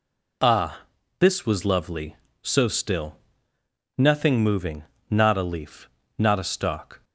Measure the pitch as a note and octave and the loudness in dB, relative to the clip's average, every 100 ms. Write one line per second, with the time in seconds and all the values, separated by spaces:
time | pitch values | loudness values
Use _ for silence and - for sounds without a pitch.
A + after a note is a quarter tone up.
0 | _ _ _ _ B2+ A2 E2+ - _ _ | _ _ _ _ 2 2 -2 -10 _ _
1 | _ _ F#3 F#3 A#2 G2 G2 F2+ E2+ D#2+ | _ _ 2 2 -2 -2 0 0 -2 -10
2 | D#2 - _ _ - - A#2+ - - F2 | -10 -14 _ _ -2 0 0 -2 -4 -4
3 | D2+ - _ _ _ _ _ _ _ - | -6 -14 _ _ _ _ _ _ _ 2
4 | C#3 D3 D3+ B2 G#2+ G2+ F2 D#2 - _ | 2 4 0 2 2 0 -4 -10 -16 _
5 | _ G#2+ A2 G2 F2+ E2+ D2+ - - _ | _ 2 2 2 -2 -6 -8 -18 -20 _
6 | _ - G#2+ G2 F#2 - F2+ D2+ - - | _ -2 0 0 -4 -4 -4 -4 -12 -20
7 | _ | _